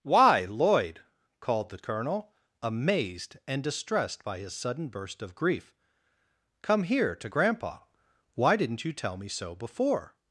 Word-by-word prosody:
"Why, - - +8
Lloyd," 100 +4 +3 0.4
called 110 -3 -1
the 95 - -12
Colonel, 190 - -4 0.3
amazed 115 - -1
and 135 +1 -2
distressed 150 +8 -2
by 100 -3 -6
his 95 -1 -9
sudden 150 +6 -4
burst 95 -3 -10
of 95 -5 -11
grief. - - -1 0.9
"Come 210 -1 +3
here 250 +7 +2
to - - -10
grandpa. 225 +2 +1 0.5
Why 210 - +5
didn't 115 - -2
you 160 - -2
tell 105 -10 -5
me 100 +1 -11
so 85 -3 -6
before?" 245 - -2
120 Hz, 145 wpm, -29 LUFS, -, 0.9 s, Why